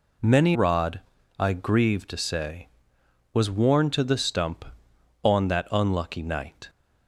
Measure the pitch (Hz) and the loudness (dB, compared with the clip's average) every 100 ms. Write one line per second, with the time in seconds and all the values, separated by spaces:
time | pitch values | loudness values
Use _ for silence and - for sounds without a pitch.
0 | _ _ 110 131 170 156 90 85 82 87 | _ _ 2 4 4 4 2 2 -2 -6
1 | _ _ _ - 98 90 95 110 117 101 | _ _ _ -4 -2 -2 0 2 2 0
2 | - 85 - 85 76 82 - _ _ _ | -6 -10 -6 -6 -6 -10 -20 _ _ _
3 | _ _ _ 113 104 98 120 143 151 143 | _ _ _ -2 -2 2 4 4 2 -2
4 | 127 135 - 95 82 82 - - _ _ | -2 -2 -2 -4 -4 -6 -16 -20 _ _
5 | _ _ 110 101 95 87 - 104 101 92 | _ _ 2 2 2 -2 0 0 0 -2
6 | 85 87 80 76 71 _ - _ _ _ | -4 -8 -6 -6 -8 _ -20 _ _ _